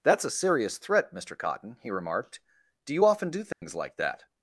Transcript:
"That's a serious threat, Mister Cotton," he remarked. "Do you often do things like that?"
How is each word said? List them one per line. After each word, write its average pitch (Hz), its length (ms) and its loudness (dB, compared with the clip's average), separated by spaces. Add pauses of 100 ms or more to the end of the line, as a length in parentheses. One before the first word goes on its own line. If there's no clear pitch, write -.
"That's 190 220 6
a - 60 -2
serious 151 480 0
threat, - 340 0
Mister 90 220 -12
Cotton," 98 460 -6
he 120 100 -8
remarked. 90 480 -4 (460)
"Do 139 80 -6
you 180 120 4
often 208 280 4
do 196 120 -6
things 82 320 -12
like 73 220 -6
that?" 76 260 -2 (200)